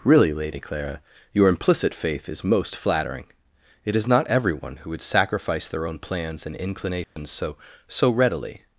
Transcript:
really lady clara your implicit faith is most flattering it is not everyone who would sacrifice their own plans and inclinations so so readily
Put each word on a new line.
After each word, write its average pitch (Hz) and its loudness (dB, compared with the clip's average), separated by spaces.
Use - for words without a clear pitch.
really 120 6
lady 76 -6
clara 73 -8
your 101 6
implicit - 2
faith 78 -6
is - -8
most 95 0
flattering 76 -2
it 104 -2
is 110 0
not 127 4
everyone 78 -2
who - -14
would 82 -6
sacrifice 95 0
their 80 -4
own 82 -6
plans 82 -6
and - -8
inclinations 90 -6
so 76 -2
so - 2
readily 101 0